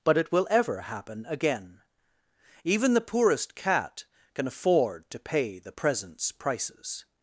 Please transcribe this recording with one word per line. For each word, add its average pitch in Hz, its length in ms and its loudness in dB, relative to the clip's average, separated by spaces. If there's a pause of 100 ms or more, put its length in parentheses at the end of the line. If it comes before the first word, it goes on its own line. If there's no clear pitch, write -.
But 151 140 4
it 156 140 0
will 185 180 2
ever 196 320 2
happen 110 460 -10
again. 123 540 -2 (800)
Even 220 300 2
the 233 80 4
poorest 220 540 2
cat 151 500 -2 (280)
can 135 140 -4
afford 123 640 0
to - 100 -10
pay 117 400 -2
the 95 120 -14
presents 101 600 -4
prices. - 760 -6 (180)